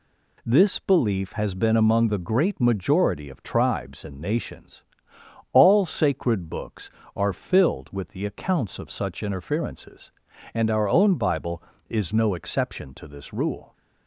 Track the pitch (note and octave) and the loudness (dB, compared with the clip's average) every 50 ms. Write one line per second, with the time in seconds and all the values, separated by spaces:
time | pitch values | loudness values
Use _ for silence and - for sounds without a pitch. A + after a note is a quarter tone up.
0 | _ _ _ _ _ _ _ _ _ A#2+ A#2 D3 G3 G3+ - - _ - F#3+ E3+ | _ _ _ _ _ _ _ _ _ 2 4 4 4 4 2 -6 _ 2 2 2
1 | B2 G#2+ G2 F#2+ G2 - - G#2+ G#2+ G2+ F#2 F#2 A2+ A2 A2 A2+ A2 A2 A2+ A2+ | 4 2 0 0 -2 -4 -4 -4 -2 -2 0 0 2 2 4 4 4 4 4 4
2 | A#2 G#2+ G#2+ F#2+ F2 E2+ A2 A#2+ D#3+ G3+ G3 - B2 A#2+ A#2 G2+ - - D3 F3+ | 2 2 0 -2 -2 -2 0 0 0 0 0 0 2 2 2 0 0 0 2 2
3 | F3+ A#2 F2+ D2 D2 C#2 C2+ _ _ - - A#2+ A#2+ B2+ A2 D2 A1+ - - - | 2 0 0 -4 -8 -12 -12 _ _ -2 0 0 2 2 0 -4 -6 -10 -14 -12
4 | - - C#2 C2+ D#2+ F#2 A2 B2 - - - - - - - - _ _ _ _ | -12 -12 -10 -6 -2 -2 -2 -2 -2 -6 -14 -16 -16 -20 -20 -20 _ _ _ _
5 | _ _ - - - - - - _ _ - B2+ D3 F#3 G3+ G#3 F#3+ - - - | _ _ -20 -20 -20 -20 -20 -20 _ _ 6 6 8 8 6 4 2 -2 -2 0
6 | D#3 C#3+ C#3 _ - B2 A2+ G2 E2+ D#2+ E2+ D#2+ C2+ A#1+ _ - - - _ - | 0 0 0 _ 0 0 0 0 -2 -6 -6 -6 -6 -8 _ -18 -20 -20 _ -20
7 | - - _ - G2+ G2+ F#2 - - - - F#3+ F#3+ B2+ D#2 C2 C#2 - - F#2+ | -20 -14 _ -2 -2 -2 -2 -6 -4 0 2 4 4 2 0 -4 -8 -8 -6 -6
8 | F2+ _ - F#2 G2 G2+ - - - - F#3 E3 B2 F#2+ - - E2 - - - | -6 _ -6 -6 -6 -6 -6 -6 -2 -2 0 0 0 -4 -6 -10 -10 -10 -6 -4
9 | G#2+ G2 - - A2 G#2 G2 F#2 - - C#3+ E3 D#3 F2+ - - - - - - | -4 -4 -4 -4 -4 -4 -4 -4 -2 -4 -4 -2 -2 -6 -8 -10 -16 -18 -20 -20
10 | - - _ _ _ _ _ - - - _ A#2 A2+ A2 A2 A2 G#2+ G2 A2+ D#3 | -20 -20 _ _ _ _ _ -20 -20 -6 _ 0 0 2 2 0 2 2 4 4
11 | G#3 G#3 F#3 A#2+ A2+ F#2 E2+ D#2 D#2 E2+ E2+ - - - _ _ _ _ - A2 | 4 4 2 2 0 0 0 -2 -2 -6 -6 -6 -10 -20 _ _ _ _ -2 -2
12 | G2 E2 G#2 A2+ A2+ G#2+ F#2 E2+ - - - C#3 B2+ - - - - C2+ C2 - | -2 0 0 2 2 2 0 -2 -6 -4 -2 -2 -4 -4 -6 -12 -12 -12 -12 -14
13 | - D2 C#2+ C#2+ C#2+ - G#2 G#2+ D3 E3 F#2 C#2 - - _ _ _ _ _ _ | -14 -12 -12 -14 -12 -8 -6 -4 -2 -2 -4 -6 -10 -20 _ _ _ _ _ _
14 | _ | _